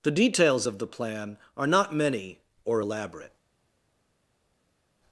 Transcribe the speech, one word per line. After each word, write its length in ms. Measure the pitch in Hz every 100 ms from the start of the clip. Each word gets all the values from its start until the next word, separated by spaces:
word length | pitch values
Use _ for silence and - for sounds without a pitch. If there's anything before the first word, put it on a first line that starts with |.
The 80 | 151
details 560 | 147 240 185 165 127 120
of 120 | 101
the 80 | 110
plan 500 | - 113 110 104 104 - -
are 100 | 139
not 260 | 185 196
many 460 | 151 147 117 95 85 _ _
or 160 | 107 113
elaborate. 540 | 104 107 101 80 - _ _ _ _ _ _ _ _ _ _ _ _ _ _ _ _ _ _